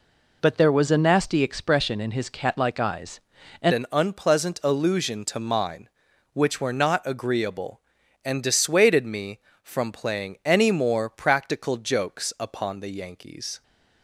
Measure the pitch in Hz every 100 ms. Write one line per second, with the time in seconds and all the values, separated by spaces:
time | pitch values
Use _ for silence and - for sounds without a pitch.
0 | _ _ _ _ 160 - 156 143 143 156
1 | 160 185 - 160 135 - - 143 - 104
2 | 110 120 123 - 127 135 123 127 113 85
3 | 87 - _ _ - - 170 120 131 147
4 | 190 190 165 151 175 175 143 143 165 190
5 | 131 107 104 113 113 113 92 78 - _
6 | _ _ _ 139 147 - 131 127 147 170
7 | - 127 120 120 107 90 92 107 _ _
8 | _ _ 135 135 127 - - 170 226 160
9 | 117 104 98 107 _ _ - - 113 -
10 | 120 104 98 95 147 185 226 175 120 113
11 | 113 - 156 139 - 143 - 120 110 123
12 | 92 - - - 113 - 101 98 101 98
13 | 90 90 - - - - _ _ _ _